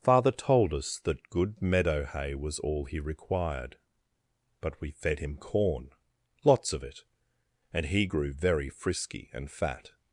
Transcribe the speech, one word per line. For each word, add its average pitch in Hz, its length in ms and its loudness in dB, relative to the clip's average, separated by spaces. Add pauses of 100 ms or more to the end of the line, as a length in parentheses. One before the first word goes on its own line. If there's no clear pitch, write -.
Father 127 300 6
told 120 420 4
us - 300 -4
that - 260 -2
good - 320 -2
meadow 87 440 2
hay 71 280 -6
was 73 260 -6
all 73 260 -2
he 78 140 -6
required, 76 760 -4 (800)
but - 220 -6
we 78 80 -6
fed 76 300 -2
him 73 180 -6
corn, 76 540 -2 (520)
lots 139 300 4
of 67 100 -6
it, - 180 -14 (720)
and 82 160 -2
he 98 200 2
grew 73 280 -2
very 73 360 0
frisky - 640 -6
and 69 180 -8
fat. - 400 -6 (220)